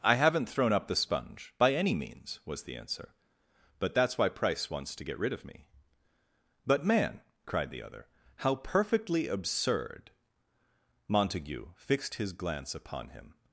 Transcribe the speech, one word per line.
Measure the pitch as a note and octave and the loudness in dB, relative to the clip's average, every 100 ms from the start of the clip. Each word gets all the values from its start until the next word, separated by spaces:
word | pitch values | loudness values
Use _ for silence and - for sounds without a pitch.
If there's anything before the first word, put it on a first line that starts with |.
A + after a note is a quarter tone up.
"I | G2+ | 4
haven't | A#2+ D#3 D#3+ A#2 | 6 6 4 0
thrown | - A#2+ | 2 4
up | G2+ - | 4 2
the | |
sponge, | F#2+ - C#2+ - - - _ | -2 0 -2 -4 -16 -18 _
by | C3 | 4
any | C#3 G3 | 4 2
means," | F2+ A#1+ - - - | 0 -2 -10 -14 -12
was | - D2 | -8 -8
the | - | -8
answer. | A#1+ A1 - - _ _ _ _ _ _ _ | -12 -8 -10 -10 _ _ _ _ _ _ _
"But | F#2+ | 0
that's | B2+ B2+ - | 4 2 4
why | G2 | 0
Price | - G#2 D#2+ - | 2 0 0 -4
wants | D2 C#2 | -6 -8
to | - | -10
get | D2 B1 | -8 -4
rid | F#2 | -2
of | - | -4
me." | - - - - _ _ _ _ _ _ _ _ | -10 -18 -20 -20 _ _ _ _ _ _ _ _
"But, | - C#3 | 2 2
man!" | E3 A3+ D#2 A1 _ _ | 4 2 2 -4 _ _
cried | - F2 C2+ | -4 -2 -2
the | B1+ | -8
other. | G#1+ G#1+ - _ _ - | -12 -14 -18 _ _ -4
"How | C3+ | -2
perfectly | C3+ - F#3+ G#3 A3 A3 E3 - | -2 0 0 2 0 0 -2 0
absurd!" | G2 F2+ - - G2 A1+ G1+ - _ _ _ _ _ _ _ _ _ - | -4 -4 -2 0 0 -2 -12 -20 _ _ _ _ _ _ _ _ _ 0
Montague | G#2 G2+ F#2 C#2+ B1+ G#1+ | 2 2 -2 -6 -10 -10
fixed | - - C#3 - | -18 -2 0 0
his | - G2+ | -6 -6
glance | E2+ F2 D2 C2 | -4 -4 -4 -6
upon | - - C2+ A1+ | -12 -8 -10 -10
him. | C2 G#1+ _ _ | -16 -18 _ _